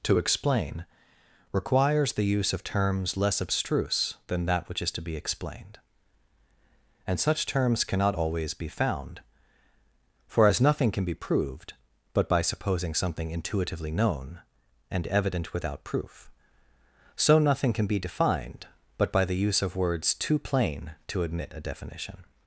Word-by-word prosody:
To - - +4
explain, 85 +1 +1 0.7
requires 135 +7 +3
the 105 - 0
use 100 -1 +2
of 95 0 -4
terms 95 -2 -1
less 100 0 +2
abstruse - - 0
than 85 -1 -2
that 90 0 0
which - - -4
is - - +1
to - - -6
be 80 -1 -6
explained, 75 - -6 1.3
and 95 - -1
such 155 0 +2
terms 125 -4 +2
cannot 100 +1 +1
always 80 -2 -2
be 80 -1 -8
found; - - -3 1.1
for 110 -2 +5
as 105 +4 +5
nothing 140 -5 +4
can 95 -1 -2
be 85 -2 -3
proved 65 -1 -3 0.4
but - - +2
by - - +3
supposing 90 -4 -1
something 80 -1 -2
intuitively 85 -2 -3
known, 85 -5 -1 0.5
and 90 -3 -2
evident 95 -4 0
without - - -5
proof, - - -7 0.9
so 155 +1 +7
nothing 140 -5 +3
can 105 -2 0
be 105 - +1
defined 85 -9 -2 0.3
but - - +2
by 95 -1 +3
the 90 0 -2
use 100 0 +3
of 95 -1 -3
words 85 -3 +2
too 150 - +1
plain 85 - -1 0.2
to 90 -4 -2
admit 85 +1 -5
a - - -9
definition. - - -9
95 Hz, 150 wpm, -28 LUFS, 85-105 Hz, 1.3 s, so